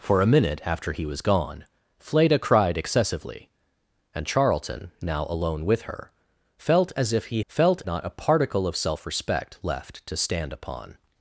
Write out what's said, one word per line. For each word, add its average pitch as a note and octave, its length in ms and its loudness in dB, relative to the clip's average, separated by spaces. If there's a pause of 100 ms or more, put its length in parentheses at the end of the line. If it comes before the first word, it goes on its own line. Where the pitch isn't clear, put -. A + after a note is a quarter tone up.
For G2 180 4
a G#2+ 140 6
minute F2 320 4
after E2+ 280 -4
he E2+ 120 -4
was D2 160 -6
gone D#2 420 0 (360)
Fleda D#3 400 2
cried G2+ 360 4
excessively; - 760 -2 (680)
and D#2+ 100 -4
Charlton, F2+ 760 0
now D#2 300 -2
alone E2 340 -2
with G#2 200 0
her, - 280 -10 (460)
felt F3 380 2
as A2+ 180 0
if A2 120 0
he A2 220 -4
felt F3+ 400 2
not E2+ 180 -4
a G2+ 60 -4
particle C3+ 560 0
of E2+ 80 -2
self - 320 -4
respect - 560 -4
left - 420 -8
to - 120 -8
stand D#2+ 360 -4
upon. B1+ 440 -12 (240)